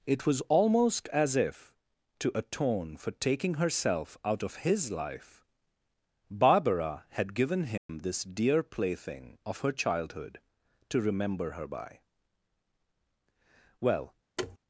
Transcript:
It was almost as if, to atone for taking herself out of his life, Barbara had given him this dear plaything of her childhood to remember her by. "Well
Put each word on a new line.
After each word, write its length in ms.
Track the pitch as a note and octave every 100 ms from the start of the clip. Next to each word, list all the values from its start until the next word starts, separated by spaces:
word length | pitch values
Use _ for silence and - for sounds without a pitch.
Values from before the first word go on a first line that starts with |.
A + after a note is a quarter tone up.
It 200 | - C3+
was 160 | - C3 -
almost 580 | D#3+ A3 A3+ A#3+ - -
as 260 | D3 D3
if, 400 | C3+ E2+ - - _ _ _ _ _
to 120 | C3
atone 640 | A2 - - C#3 G#2 E2 D#2
for 140 | -
taking 440 | - C3+ C3+ F#3
herself 640 | D3+ E3+ - - E2+ D2+ -
out 160 | G#2+ G#2+
of 220 | G2 -
his 260 | - G#3 C3+
life, 520 | E2+ D2+ C2 - - _ _ _ _ _ _ _ _ _
Barbara 760 | G2+ B2+ F#3 C#3 F2+ D#2+ D2 -
had 240 | - G2
given 300 | G2+ C3 F#3
him 340 | C#3 G#2+ - D#2+
this 260 | F2 -
dear 400 | F#2+ F#2 A#2 D#3
plaything 760 | D#3 - F#2+ F2 - C2+ B1 - -
of 140 | F#2+
her 120 | C#3
childhood 680 | C3+ - E2+ D#2+ D#2+ B1+ - _ _ _ _ _
to 140 | C3
remember 500 | G#2+ G2 G2+ F#2 E2
her 160 | E2 D2
by. 360 | C2 A1+ - _ _ _ _ _ _ _ _ _ _ _ _ _ _ _ _ _ _
"Well 360 | B2 F2 C2+ _ _ - - -